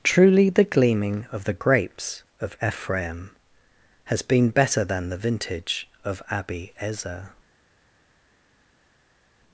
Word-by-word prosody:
Truly 190 Hz, +2 st, +7 dB
the 200 Hz, +2 st, +6 dB
gleaming 110 Hz, -, +1 dB
of 105 Hz, -2 st, -8 dB
the 105 Hz, -, -1 dB
grapes 120 Hz, -5 st, 0 dB, 0.2 s
of -, -, -7 dB
Ephraim 90 Hz, -1 st, -5 dB, 0.7 s
has -, -, -2 dB
been 125 Hz, -2 st, +4 dB
better 115 Hz, -2 st, +3 dB
than 90 Hz, -1 st, -4 dB
the 90 Hz, -, -6 dB
vintage 110 Hz, -5 st, -4 dB, 0.2 s
of 100 Hz, -2 st, -6 dB
Abi 95 Hz, -2 st, -6 dB
ezer. 100 Hz, -2 st, -8 dB
105 Hz, 105 wpm, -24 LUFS, 95-125 Hz, 0.7 s, Truly